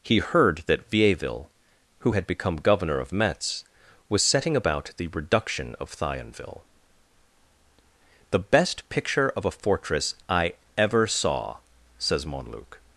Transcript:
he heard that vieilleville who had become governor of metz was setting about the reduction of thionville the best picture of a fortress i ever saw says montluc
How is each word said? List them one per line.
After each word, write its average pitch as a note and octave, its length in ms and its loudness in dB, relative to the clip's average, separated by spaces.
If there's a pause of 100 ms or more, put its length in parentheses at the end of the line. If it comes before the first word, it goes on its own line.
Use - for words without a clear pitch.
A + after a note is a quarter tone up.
he A2 180 4
heard G2+ 460 2
that - 240 0
vieilleville D#2 600 2 (500)
who A#2 140 2
had G2 140 0
become F2+ 300 -4
governor E2+ 440 2
of B1+ 120 -6
metz G2 520 -4 (440)
was G#2 160 2
setting C#3+ 320 2
about D2+ 420 -2
the F2 100 -4
reduction D2+ 720 -2
of - 120 -8
thionville B1+ 720 -8 (1700)
the B2 100 2
best - 520 2
picture C3+ 400 0
of G2 160 -6
a F2+ 60 2
fortress - 640 -2 (160)
i F2 240 2 (240)
ever G#2+ 300 2
saw A#1+ 500 -2 (400)
says D2+ 280 -2
montluc A#1+ 540 -12 (160)